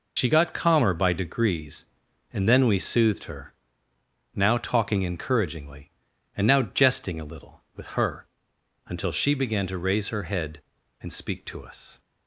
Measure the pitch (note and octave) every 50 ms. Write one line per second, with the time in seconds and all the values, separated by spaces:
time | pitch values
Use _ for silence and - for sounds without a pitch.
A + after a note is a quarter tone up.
0 | _ _ _ - - A#2 C#3 D#3 E3+ - - - - E3+ E3 D3+ A#2+ G2+ F2 E2
1 | F#2 F2+ F2+ D#2+ F#2 D#2+ - - A#2 G#2+ F2 D#2+ D2+ D2+ - - - _ _ _
2 | _ _ _ _ _ _ - G#2+ F#2+ G#2 A#2+ C3+ C3 A#2 G#2 F#2 - - - A#2+
3 | A#2 A2 G2+ - - - D2 C#2+ C#2 - _ _ _ _ _ _ _ _ _ _
4 | _ _ _ _ _ _ _ G2+ G2 G#2 A#2 A#2+ - - - A#2 G#2 - G#2+ F#2+
5 | F#2+ F2+ F2 - - - C3 A#2 G2 D#2 D2+ D#2 C#2+ C#2+ C#2 C#2 C#2+ _ _ _
6 | _ _ _ _ _ _ _ - G2+ A2+ C#3 C#3 A#2+ F#2+ - - C3+ C3 - -
7 | - G2 E2 E2 D#2 D2 D2 D2+ - - - _ _ _ _ - F2 - - B2
8 | A2+ F2+ D2 - - _ _ _ _ _ _ _ _ _ _ _ _ - G2+ F2
9 | - F2+ D#2+ - - C#3 D3 C3 B2 G#2+ G#2+ G2+ G2 F#2 F#2+ F2+ E2+ F#2 G2 A2
10 | G2+ - A2+ G#2+ F2 E2 G2+ F2+ D#2+ D#2 D#2 - _ _ _ _ _ _ _ _
11 | - F2+ - - - - F#2+ - _ - - D2 C#2 - - - - - - _
12 | _ _ _ _ _